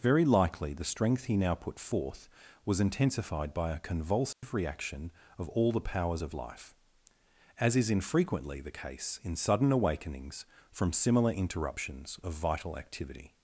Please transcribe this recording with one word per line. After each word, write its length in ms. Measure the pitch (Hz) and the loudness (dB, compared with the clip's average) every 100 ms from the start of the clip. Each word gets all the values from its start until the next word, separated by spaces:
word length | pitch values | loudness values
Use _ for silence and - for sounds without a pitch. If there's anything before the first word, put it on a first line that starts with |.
Very 240 | 123 151 | 6 6
likely 480 | 160 104 90 - 76 | 8 6 6 2 -6
the 100 | 71 | -4
strength 420 | 82 - 110 127 | -6 0 2 2
he 120 | - 101 | 2 2
now 160 | 92 | 4
put 240 | 85 - - | 0 -4 -10
forth 500 | - 107 67 - - - - - | -2 -2 -2 -8 -18 -20 -20 -10
was 140 | - 95 | -2 2
intensified 720 | 101 - 135 123 - 78 76 | 2 2 0 0 -4 -4 -4
by 180 | 85 82 | -2 -2
a 80 | 80 | -4
convulsive 720 | - 85 78 104 135 - - | -4 -4 0 0 0 -6 -6
reaction 600 | 117 80 - - 69 82 - - - | -4 -4 -6 -10 -8 -10 -12 -20 -10
of 100 | 85 | -4
all 220 | 113 117 | 0 2
the 80 | 113 | 0
powers 440 | - 95 85 82 | -2 -2 -2 -2
of 120 | 76 | -6
life, 400 | 76 58 - - _ _ _ _ _ _ _ _ - | -8 -10 -12 -20 _ _ _ _ _ _ _ _ 0
as 180 | 120 123 | 2 4
is 140 | 113 | 4
infrequently 720 | 101 87 160 175 78 69 69 | 2 4 2 2 -2 -4 -8
the 100 | 73 | -8
case 480 | - 71 65 - - | -10 -10 -8 -10 -8
in 120 | 90 82 | -6 -2
sudden 380 | - 104 139 | 2 4 6
awakenings 720 | 135 92 78 - 67 67 - - - _ | 4 4 2 -4 -10 -10 -14 -16 -20 _
from 220 | - 90 | -2 0
similar 380 | - 123 120 117 | 2 4 4 4
interruptions 840 | 95 90 85 73 - - 67 69 - | 0 -2 -2 -4 -4 -10 -10 -14 -10
of 80 | 87 | -8
vital 460 | 78 80 78 85 73 | -2 0 0 -4 -10
activity. 580 | - - 69 - 67 _ | -12 -12 -10 -12 -18 _